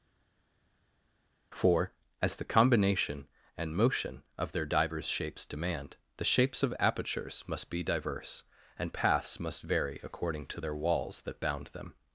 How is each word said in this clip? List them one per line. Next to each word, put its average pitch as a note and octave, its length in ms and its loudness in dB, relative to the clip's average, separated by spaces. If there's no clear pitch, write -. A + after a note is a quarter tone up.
For, F2 400 4
as - 160 0
the - 80 -8
combination G2+ 800 4
And E2 200 -2
motion G#2 460 2
of - 160 -4
their D#2+ 120 -2
divers D#2 420 0
shapes - 380 -2
demand, D#2 520 -4
The - 80 -4
shapes - 380 4
of B2 160 0
apertures - 680 0
must E2 220 -4
be F2 140 -2
diverse D#2 600 -2
And F2 140 -2
paths - 460 2
must E2 240 -2
vary D#2 400 0
according D#2 440 -4
to - 140 -8
their D#2 160 -4
walls D2+ 480 0
That - 180 -8
bound D2 260 -2
them. - 280 -12